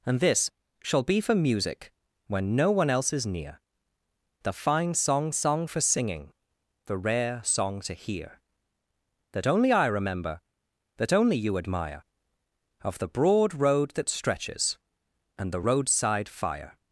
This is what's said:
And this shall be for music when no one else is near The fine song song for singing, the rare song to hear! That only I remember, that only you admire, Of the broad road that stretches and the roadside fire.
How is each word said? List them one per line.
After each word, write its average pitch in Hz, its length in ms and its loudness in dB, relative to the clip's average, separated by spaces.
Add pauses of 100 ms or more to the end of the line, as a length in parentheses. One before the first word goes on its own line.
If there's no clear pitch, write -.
And 127 140 2
this 147 300 2 (340)
shall 139 200 2
be 202 180 2
for 226 140 2
music 113 560 0 (360)
when 98 280 0
no 156 160 4
one 185 180 4
else 131 240 2
is 135 120 -2
near 82 360 -6 (800)
The 98 100 -2
fine 160 420 0
song 151 380 0
song 156 340 0
for 160 140 -6
singing, 85 520 -2 (540)
the 101 120 -4
rare 117 460 -2
song 98 380 -2
to - 120 -10
hear! 85 460 -8 (920)
That 101 160 -2
only 233 240 4
I 185 140 4
remember, 92 560 -2 (560)
that 113 160 0
only 208 240 4
you 104 200 0
admire, 85 460 -6 (760)
Of 101 160 -6
the 92 100 -4
broad 196 460 2
road 143 380 2
that - 180 -4
stretches - 680 -4 (600)
and 95 140 -4
the 87 100 -4
roadside 110 680 0
fire. 76 480 -6 (160)